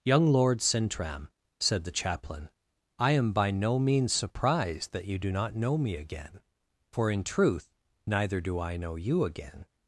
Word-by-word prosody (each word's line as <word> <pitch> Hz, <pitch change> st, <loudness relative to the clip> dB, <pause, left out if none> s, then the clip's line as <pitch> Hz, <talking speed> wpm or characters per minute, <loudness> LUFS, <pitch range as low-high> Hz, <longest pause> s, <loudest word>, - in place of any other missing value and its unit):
"Young 145 Hz, +4 st, +6 dB
Lord 130 Hz, -3 st, +4 dB
Sintram," 80 Hz, -11 st, 0 dB, 0.3 s
said -, -, +2 dB
the 90 Hz, -, -8 dB
chaplain, 80 Hz, -3 st, -4 dB, 0.5 s
"I 120 Hz, +4 st, +3 dB
am 125 Hz, -8 st, +3 dB
by 100 Hz, -1 st, +2 dB
no 110 Hz, +5 st, +1 dB
means 135 Hz, -2 st, +3 dB
surprised -, -, 0 dB
that -, -, -6 dB
you 100 Hz, -1 st, -4 dB
do 95 Hz, +1 st, -3 dB
not 100 Hz, +3 st, -3 dB
know 120 Hz, +7 st, 0 dB
me 125 Hz, -, -1 dB
again; 80 Hz, +4 st, -13 dB, 0.5 s
for 110 Hz, -2 st, +1 dB
in 100 Hz, -2 st, -1 dB
truth, 90 Hz, -, +1 dB, 0.4 s
neither 100 Hz, -2 st, 0 dB
do 90 Hz, 0 st, -4 dB
I 85 Hz, 0 st, -5 dB
know 85 Hz, -1 st, -7 dB
you 80 Hz, -, 0 dB
again." -, -, -11 dB
100 Hz, 170 wpm, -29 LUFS, 85-120 Hz, 0.5 s, Young